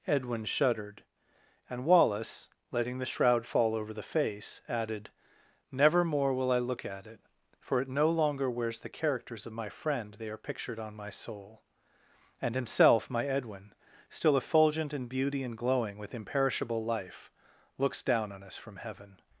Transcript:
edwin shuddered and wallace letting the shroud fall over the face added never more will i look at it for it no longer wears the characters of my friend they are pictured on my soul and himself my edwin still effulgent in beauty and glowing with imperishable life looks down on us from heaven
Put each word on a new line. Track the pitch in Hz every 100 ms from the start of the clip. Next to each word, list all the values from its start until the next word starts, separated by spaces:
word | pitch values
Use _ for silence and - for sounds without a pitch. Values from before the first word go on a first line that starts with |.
| -
edwin | 143 123 117
shuddered | 107 - 135 110 104 101 _ _ _ _ _ _ _
and | 123
wallace | 135 180 131 104 113 - - _ _
letting | 120 120 127
the |
shroud | 127 - 127 120
fall | 117 131 113
over | 110 107
the | 107
face | - 160 127 104 - - -
added | 117 110 107 104 _ _ _ _ _ _
never | 131 151 175
more | 175 147 139
will | 131 131
i | 123
look | 123 123
at | 110 98
it | 101 110 _ _ _ _
for | - 131
it | 131
no | 135 156
longer | 165 151 139 135
wears | 120 117 110
the | 113
characters | - 156 127 - 113
of | 120
my | 113 104
friend | - 156 135 104
they | 104 110
are | 110
pictured | - 139 - 110
on | 110
my | 107 104
soul | - - 104 101 113 _ _ _ _ _ _ _ _
and | 127
himself | 123 123 - 156 117 -
my | 123 139
edwin | 135 127 98 98 _ _ - _
still | - 160
effulgent | 139 - 160 156 151 151
in | 143
beauty | 123 131 139 135
and | 127
glowing | 113 120 110 110 101
with | 104
imperishable | 120 101 139 135 - 120 113
life | 113 113 92 - - _ _ _ _ -
looks | 135 -
down | - 117 104
on | 98
us | 98 -
from | - 101
heaven | 117 104 101 98 _ _